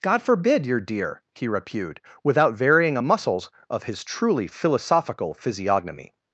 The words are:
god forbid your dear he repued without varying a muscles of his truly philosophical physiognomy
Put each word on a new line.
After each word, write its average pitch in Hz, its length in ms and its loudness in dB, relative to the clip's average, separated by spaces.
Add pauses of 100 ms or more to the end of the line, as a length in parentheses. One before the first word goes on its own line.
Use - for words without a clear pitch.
god 226 200 0
forbid 226 440 2
your 123 140 0
dear 95 420 -4 (140)
he 123 120 -6
repued 95 520 -4 (240)
without 147 320 4
varying 147 420 4
a 120 40 0
muscles 123 500 0 (200)
of 113 140 -6
his 107 200 -8
truly 151 440 -2
philosophical 131 840 0
physiognomy 95 800 -2 (200)